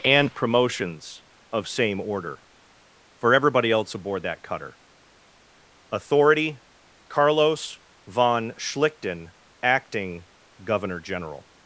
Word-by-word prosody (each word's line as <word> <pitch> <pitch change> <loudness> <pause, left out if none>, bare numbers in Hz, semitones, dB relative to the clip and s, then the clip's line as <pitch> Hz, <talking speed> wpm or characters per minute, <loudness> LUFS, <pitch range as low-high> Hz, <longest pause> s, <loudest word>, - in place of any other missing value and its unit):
And 140 +1 +6
promotions 120 -9 -1 0.3
of - - -3
same 100 -3 0
order 100 -4 -7 0.8
for - - +5
everybody 135 -4 +5
else 110 -2 +1
aboard 100 -2 -6
that - - -6
cutter. - - -10 1.1
Authority 150 0 +3 0.5
Carlos 150 +1 +2 0.3
von 120 -1 +1
Schlichten, 95 - -3 0.3
acting 100 -9 0 0.4
Governor 100 -5 -3
General." 85 -2 -9
120 Hz, 95 wpm, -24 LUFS, 95-145 Hz, 1.1 s, And